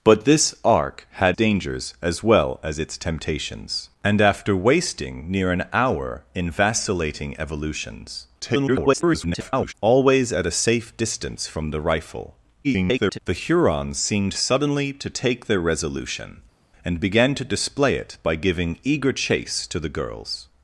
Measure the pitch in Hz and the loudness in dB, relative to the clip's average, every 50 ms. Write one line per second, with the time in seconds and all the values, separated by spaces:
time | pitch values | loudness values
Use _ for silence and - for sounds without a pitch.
0 | _ 110 110 107 - 135 151 151 - - - _ - 117 110 85 71 67 - - | _ 8 6 8 6 4 4 4 4 -2 -2 _ 4 4 4 4 4 0 -6 -12
1 | - _ - - 98 92 90 - 110 110 104 92 - 73 65 65 - - - _ | -20 _ -2 2 2 2 4 4 2 2 2 0 0 -4 -6 -6 -8 -10 -12 _
2 | - 87 85 - - 110 110 90 73 65 65 - - 80 78 78 76 - - - | -4 -4 -4 0 4 4 6 6 4 2 -4 -6 -6 -6 -4 -4 -6 -6 -6 -8
3 | - 87 82 76 - - 78 71 - - 58 55 52 - - - - - _ _ | -6 -6 -6 -4 -4 -4 -4 -4 -6 -8 -10 -12 -10 -8 -8 -8 -8 -12 _ _
4 | - 104 107 101 104 101 98 - - - 101 92 90 117 147 180 175 - - - | 0 2 4 6 4 4 4 2 -2 -2 0 2 4 4 4 4 0 -4 -6 -8
5 | 73 64 64 64 73 85 95 98 92 92 90 90 - - - 110 123 131 98 71 | -8 -8 -8 -10 -6 -2 -2 0 2 2 0 0 -2 -2 -2 0 0 0 0 -2
6 | 65 62 60 - - _ _ 95 87 85 80 - 101 104 113 - - - 98 87 | -4 -6 -8 -10 -14 _ _ -4 -4 -4 0 0 0 2 2 -2 -2 -2 -2 0
7 | 82 76 71 - 73 71 69 - 78 73 78 73 76 78 73 - - - 55 52 | -2 -2 -4 -6 -8 -10 -8 -8 -8 -8 -6 -6 -4 -6 -6 -6 -10 -10 -12 -16
8 | - - - - - _ _ _ - - 117 135 139 123 131 - 73 139 135 - | -16 -16 -16 -16 -16 _ _ _ -4 -2 0 0 2 0 0 2 2 2 2 2
9 | - 170 160 - - 85 85 - - - - 135 101 - - _ - 107 123 135 | 2 0 0 0 -2 -4 -4 -4 -6 -4 -2 -2 -2 -4 -6 _ 2 4 4 6
10 | 127 135 135 135 127 110 - 87 85 87 - - - 117 117 120 113 - - - | 6 6 6 4 2 2 0 0 0 0 -2 0 2 2 2 2 0 -6 -6 -6
11 | 117 110 - - - 67 57 - - - - 82 78 78 73 76 76 82 80 80 | -4 -4 -4 -6 -8 -10 -8 -8 -10 -8 -6 -6 -4 -4 -4 -2 0 0 0 0
12 | - - - 60 - - - _ _ _ _ _ _ 143 123 95 92 90 127 131 | -2 -8 -12 -12 -12 -12 -18 _ _ _ _ _ _ 0 2 2 2 2 2 2
13 | 107 95 - - _ - 92 - - - 160 175 160 104 80 71 71 69 71 - | 2 0 -2 -4 _ -6 -6 -4 0 0 2 4 4 4 2 0 -2 -4 -4 -4
14 | - - 107 101 98 98 - - - - 123 135 147 147 143 143 143 139 139 - | -4 -2 0 0 0 0 -2 -2 -2 0 0 0 0 0 0 -2 -2 -4 -6 -8
15 | - 101 - - - 120 127 - - - 110 92 82 82 80 78 82 76 69 67 | -12 -10 -8 -2 -2 -2 -2 -2 0 0 0 2 2 2 0 0 -2 -4 -4 -6
16 | 62 - - - 55 50 50 50 - - _ _ _ _ _ _ _ 82 87 78 | -6 -8 -10 -10 -10 -14 -18 -20 -20 -20 _ _ _ _ _ _ _ -4 -4 -2
17 | 90 98 90 113 120 139 139 - 123 - 101 - - - - 131 143 127 90 64 | -2 2 4 4 4 4 2 -2 -4 -4 -4 -4 -4 -6 0 0 2 2 2 -2
18 | 52 - - - - 80 82 80 80 95 85 87 87 85 82 - - 127 151 147 | -4 -10 -16 -4 -2 -2 -2 2 2 0 2 2 0 -2 -4 -4 -2 -2 -2 0
19 | 135 135 120 - - - 107 71 60 - - - - - - 87 78 78 - - | 0 -2 -2 -2 -2 0 0 -2 -2 -6 -8 -8 -8 -6 -8 -6 -6 -4 -4 -6
20 | 69 58 57 53 52 - - - - _ _ _ | -6 -6 -8 -12 -10 -10 -12 -12 -12 _ _ _